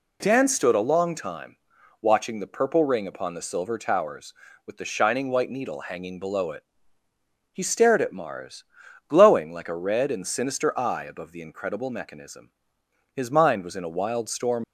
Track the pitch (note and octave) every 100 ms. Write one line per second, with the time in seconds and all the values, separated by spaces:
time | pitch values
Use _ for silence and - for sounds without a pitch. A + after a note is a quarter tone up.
0 | _ _ F#3+ A#3+ C4+ - B2+ G#2+ A#2 E3
1 | F3 D#3+ F#2+ E2 B1+ _ _ _ _ _
2 | G#2+ G#2+ - A2 F#2+ - C3+ E3+ D3 A#2+
3 | F#2+ - F#2 E2+ - F#2 F#2+ A2+ - F#2+
4 | D#2 C#2+ - _ - - - - F2+ -
5 | G#2+ B2 C3+ B2+ B2+ C3 B2+ C#2+ - F2+
6 | F#2 F#2 F#2+ G2 E2+ D2 _ _ _ _
7 | _ _ _ _ _ - F3+ - A#3 G#3
8 | A#2 F#2 D#2+ C2 B1+ - _ _ - -
9 | _ D#3 G#3 B2+ D#2 E2+ E2+ E2+ F#2 A2
10 | C#3+ A2 F2+ - C3 C3+ D3+ - A#2+ E2
11 | D2 D2 D#2+ E2+ D#2+ - F#2+ G#2 C3 A2+
12 | - D2 C#2+ - A#1+ _ _ _ _ _
13 | _ - A#2+ D3+ D#3+ A2 F2 F#2 E2+ E2+
14 | G#2 A#2+ A2 - B2 A#2+ A2+